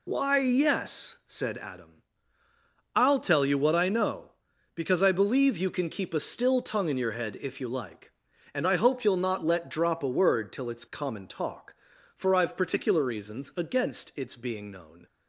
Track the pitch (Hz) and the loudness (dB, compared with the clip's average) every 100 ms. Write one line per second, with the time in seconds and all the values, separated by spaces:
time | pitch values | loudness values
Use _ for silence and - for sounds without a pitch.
0 | - 247 277 277 262 247 302 185 104 - | -4 -2 2 2 2 2 2 0 -2 -4
1 | - - _ - 123 104 104 90 82 80 | -4 -10 _ -4 -4 -4 -12 -14 -20 _
2 | _ _ _ _ _ _ _ _ _ 214 | _ _ _ _ _ _ _ _ _ 2
3 | 262 277 - 156 139 143 151 170 185 220 | 4 4 4 4 4 2 2 2 2 0
4 | 180 95 - _ _ _ _ - 156 175 | 0 -4 -12 _ _ _ _ -8 0 4
5 | 190 180 202 262 277 180 185 - 170 - | 4 4 2 4 2 2 -2 -2 -4 -4
6 | 190 160 - - 247 262 - 214 175 131 | -2 0 0 2 2 2 0 -2 0 0
7 | 120 107 113 113 139 - 123 127 92 - | -2 -2 -6 -6 -8 -6 -6 -4 -8 -14
8 | - _ _ _ - 143 165 180 233 254 | -20 _ _ _ -10 -4 0 4 2 4
9 | 214 185 185 185 165 170 160 147 170 165 | 0 2 0 0 2 0 0 0 0 0
10 | 135 131 185 120 104 - 123 117 - - | -2 2 4 2 -2 -6 -6 -6 -8 -6
11 | 143 107 92 - 156 - - - _ - | -6 -6 -10 -6 -6 -6 -20 -20 _ -20
12 | _ - 190 185 170 - 180 202 - 175 | _ -4 2 2 2 0 -2 0 2 2
13 | 131 110 101 110 139 - 170 254 185 120 | 2 -2 -6 -8 -8 -6 -2 -2 0 -2
14 | - - 127 120 120 107 104 95 80 85 | -4 -6 -8 -6 -6 -6 -8 -12 -16 -20
15 | - _ | -20 _